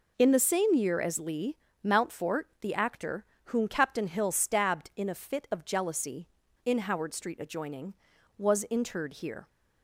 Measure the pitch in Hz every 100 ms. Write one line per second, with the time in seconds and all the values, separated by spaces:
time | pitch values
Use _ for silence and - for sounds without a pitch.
0 | _ - 254 262 - 339 427 302 196 170
1 | 170 165 165 156 214 - _ _ 202 208
2 | 247 - 175 247 - _ 208 - 226 -
3 | 160 160 _ _ - 233 214 - 269 233
4 | 196 175 202 - - 208 196 170 - -
5 | 196 175 - 277 - 185 - 190 180 156
6 | 143 131 175 _ _ _ 247 240 196 180
7 | 160 - 180 160 151 165 147 135 175 -
8 | _ _ _ - 202 208 208 233 240 180
9 | 151 131 156 - - _ _ _